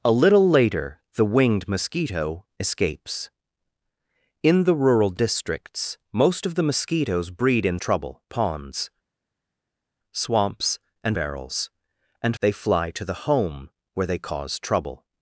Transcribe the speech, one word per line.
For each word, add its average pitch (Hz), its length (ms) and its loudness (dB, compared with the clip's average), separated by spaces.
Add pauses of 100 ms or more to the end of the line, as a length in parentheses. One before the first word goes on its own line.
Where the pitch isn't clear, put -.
A 120 80 4
little 190 380 6
later 95 500 2 (140)
the 113 120 4
winged 110 420 2
mosquito 92 800 -4 (140)
escapes. - 720 -4 (1120)
In 180 220 4
the 175 100 4
rural 123 380 4
districts - 880 -4 (120)
most 160 360 2
of 170 80 -6
the 170 100 0
mosquitoes 127 640 -2
breed 117 380 0
in 90 100 0
trouble 82 540 -4
ponds, 78 600 -6 (1200)
swamps - 680 -2 (240)
and 107 140 -2
barrels 71 580 -6 (540)
and 117 160 -2
they 107 100 2
fly 87 400 -2
to - 140 -10
the 92 260 -8
home 80 400 -2 (240)
where 92 140 -4
they 87 100 -2
cause 71 400 -8
trouble. 76 460 -6 (180)